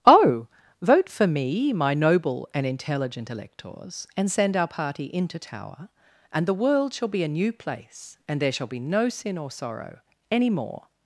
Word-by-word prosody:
"Oh, 115 -1 +9 0.3
vote 285 - +6
for 210 - +2
me, 165 - 0
my 140 -8 +2
noble 155 -2 +2
and 140 -2 -1
intelligent 130 -2 -4
electors, 120 - -12
and 195 +1 +1
send 195 0 +2
our 170 -1 +2
party 145 -3 -6
into 180 +2 -4
tower, 165 +2 -13 0.4
and 155 +2 -1
the 195 - +3
world 275 +5 +2
shall 235 - -3
be 200 -4 -2
a - - -1
new 180 +10 -1
place, 230 - -11
and 150 -1 -3
there 140 -2 +2
shall - - -4
be 125 - -9
no 200 - +1
sin 210 -5 -6
or 145 -4 -9
sorrow 60 - -10 0.3
any 240 +2 +3
more! 200 -6 -4
165 Hz, 180 wpm, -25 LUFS, 140-205 Hz, 0.4 s, Oh